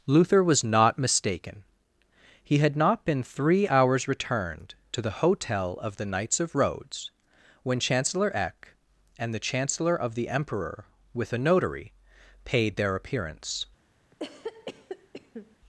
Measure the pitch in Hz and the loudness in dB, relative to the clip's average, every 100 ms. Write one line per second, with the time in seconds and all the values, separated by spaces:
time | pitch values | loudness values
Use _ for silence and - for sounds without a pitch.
0 | - 147 180 196 180 147 113 110 113 - | 6 4 6 4 6 2 4 4 4 4
1 | 131 - 110 90 - 101 _ _ _ _ | 0 0 0 -4 -10 -16 _ _ _ _
2 | _ _ - _ _ 147 147 143 160 233 | _ _ -20 _ _ 2 2 2 2 2
3 | - 139 120 - 147 190 202 135 131 131 | -2 -2 -4 -2 2 2 4 4 4 2
4 | - 131 - 117 87 78 - - _ - | -2 -4 -2 -4 -4 -10 -16 -20 _ -6
5 | 110 - 165 202 - 101 90 - 110 98 | -6 2 2 2 -2 -2 -2 -4 -8 -6
6 | 101 95 110 - 170 139 104 - - - | -4 -4 -2 -2 0 2 0 0 -12 -14
7 | - _ _ _ - _ 131 127 - 131 | -14 _ _ _ -20 _ -4 -2 2 0
8 | 139 180 202 104 85 _ - _ _ _ | 0 -2 -2 0 -4 _ -20 _ _ _
9 | _ - 117 110 - 127 135 - 165 175 | _ -8 -6 -4 -4 -2 -4 -2 -2 0
10 | 120 113 117 135 151 104 80 - - _ | -2 -4 -4 -4 -4 -4 -6 -8 -16 _
11 | _ 117 110 120 143 185 110 69 - _ | _ -6 -4 -2 2 2 2 -6 -12 _
12 | _ _ - - - 127 110 101 104 95 | _ _ -20 -20 -2 0 2 0 -2 -2
13 | - 131 80 73 - - - _ _ _ | -4 -6 -6 -10 -12 -10 -10 _ _ _
14 | _ _ 302 - 453 440 - - _ 370 | _ _ -14 -12 -16 -14 -18 -18 _ -16
15 | _ - _ 226 202 _ | _ -20 _ -20 -20 _